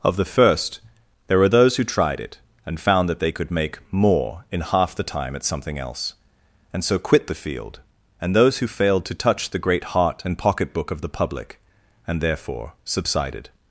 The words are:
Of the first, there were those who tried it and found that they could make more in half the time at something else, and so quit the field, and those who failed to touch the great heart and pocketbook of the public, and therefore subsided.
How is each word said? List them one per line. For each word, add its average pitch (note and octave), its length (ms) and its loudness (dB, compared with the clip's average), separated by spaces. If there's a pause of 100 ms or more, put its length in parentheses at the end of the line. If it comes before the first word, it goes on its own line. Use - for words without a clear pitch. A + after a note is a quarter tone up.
Of F#2 140 2
the F#2+ 80 2
first, - 540 2 (480)
there F#2+ 100 2
were F#2+ 120 6
those B2 260 6
who C3+ 80 0
tried D#2 360 0
it - 200 -14 (260)
and D#2+ 140 -6
found F#2 280 4
that E2+ 120 -4
they E2 120 0
could D#2+ 200 -6
make D#2+ 260 -2 (140)
more F2 600 2
in F2 100 -4
half F#2 340 0
the - 80 -4
time C2+ 320 -6
at C2+ 100 -10
something D2+ 320 -6
else, B1+ 380 -10 (580)
and F#2 100 -4
so G2 140 0
quit - 300 4
the - 80 -4
field, A#1 460 -10 (380)
and F2+ 160 -2
those B2+ 220 6
who A#2+ 100 -4
failed G2 380 0
to - 80 -8
touch - 380 -2
the F#2 80 -4
great F2+ 240 0
heart F2 420 0
and F2+ 140 -4
pocketbook E2+ 500 -2
of D#2+ 120 -6
the D#2+ 80 -8
public, C#2 500 -6 (480)
and E2+ 120 -2
therefore D2 540 -4 (100)
subsided. C2+ 680 -4 (180)